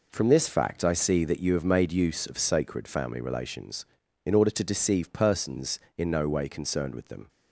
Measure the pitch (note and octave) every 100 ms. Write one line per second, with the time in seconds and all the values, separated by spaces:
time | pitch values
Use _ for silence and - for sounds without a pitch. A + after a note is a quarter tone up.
0 | _ - A2+ D#3 - - B1+ - F2 F2
1 | - F2+ D#2 - F2+ F2 E2+ F#2 F2+ F2
2 | E2+ - - C2+ - D#2+ C#2 B1 A1 D#2
3 | B1+ A#1+ A#1+ B1 B1 A1+ G1+ - - _
4 | _ _ - G#2 G#2+ - F#2+ G2+ - F#2+
5 | E2 - G#2+ F#2+ - C2 C2 - _ -
6 | E2+ D#2+ D2+ D2 C#2 - D2+ - C#2 A#1
7 | - G1+ G#1+ _ _